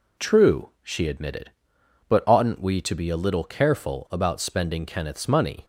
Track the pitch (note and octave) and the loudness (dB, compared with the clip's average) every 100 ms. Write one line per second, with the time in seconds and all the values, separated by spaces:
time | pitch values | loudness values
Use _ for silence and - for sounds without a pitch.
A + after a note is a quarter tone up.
0 | _ _ - A3 F3+ D2+ - _ - - | _ _ 2 6 6 4 -6 _ -12 -4
1 | D#2+ C2+ D2 - - _ _ _ _ _ | -4 -4 -8 -10 -14 _ _ _ _ _
2 | _ G#2+ - A2 A#2+ - F#2+ F#2+ - E2 | _ 2 6 4 4 -2 -2 -2 -4 -6
3 | E2+ E2 G2 F2+ D#2+ - D3 C#3+ - C2+ | -4 -2 -2 -2 -6 0 0 0 -4 -8
4 | - F2 F#2 - - F#2+ F2 E2 E2+ F#2+ | -8 -4 -2 -2 -6 -4 -4 -4 -6 -6
5 | D#2 C#2+ - D3 F2 - | -6 -8 0 0 0 -6